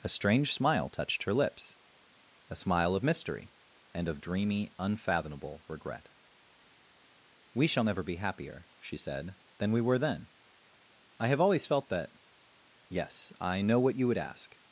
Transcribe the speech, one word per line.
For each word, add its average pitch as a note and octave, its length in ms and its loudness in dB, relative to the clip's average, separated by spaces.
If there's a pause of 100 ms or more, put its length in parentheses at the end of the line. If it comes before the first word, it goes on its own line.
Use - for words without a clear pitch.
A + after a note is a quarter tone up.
A - 60 -2
strange B2 420 2
smile C3+ 380 2
touched - 340 -4
her G2 100 0
lips; - 420 -2 (760)
a F#2+ 60 -6
smile F2 400 2
of G2 100 0
mystery, F2 480 -2 (420)
and F2 140 -2
of D2+ 140 -4
dreamy, G2+ 580 -2
unfathomable D2+ 880 -2
regret. D2 400 -8 (1500)
"We C#3+ 140 4
shall C3 160 2
never G2 200 0
be F2 120 -4
happier," F2+ 520 -8 (120)
she - 180 -8
said, D2 380 -6 (240)
"than G#2 140 2
we A#2 100 2
were B2+ 160 2
then. A#2 300 -2 (920)
I A2 80 0
have C3+ 140 4
always F#3 260 4
felt C#3 220 0
that... E2+ 240 -2 (760)
yes, - 520 -4
I F2+ 200 0
know A2 200 4
what B2+ 160 2
you B2+ 100 2
would A2+ 120 2
ask. - 420 -8 (120)